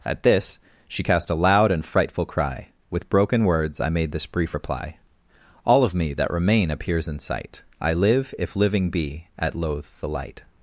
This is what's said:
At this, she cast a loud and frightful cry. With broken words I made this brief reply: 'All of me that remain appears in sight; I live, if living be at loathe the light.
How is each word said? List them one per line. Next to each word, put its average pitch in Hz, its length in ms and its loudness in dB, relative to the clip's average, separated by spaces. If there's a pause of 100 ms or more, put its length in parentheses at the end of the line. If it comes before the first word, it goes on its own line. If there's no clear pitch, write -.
At - 200 -4
this, 104 360 2 (280)
she - 160 -6
cast 85 260 2
a 85 60 0
loud 98 360 4
and 80 140 -2
frightful 87 400 0
cry. 69 440 -4 (200)
With 87 200 -6
broken 104 360 2
words 80 340 0
I 71 100 0
made 82 220 0
this 76 140 -4
brief 85 300 -2
reply: - 440 -8 (680)
'All 131 180 6
of 98 120 2
me 80 200 0
that 73 160 -2
remain 90 400 2
appears 82 360 -2
in 73 120 -8
sight; - 440 -8 (180)
I 82 120 0
live, 110 460 2
if 87 180 -4
living 98 340 2
be 78 360 -4 (100)
at 80 180 -4
loathe 78 320 -4 (140)
the 78 80 -6
light. 67 340 -8 (200)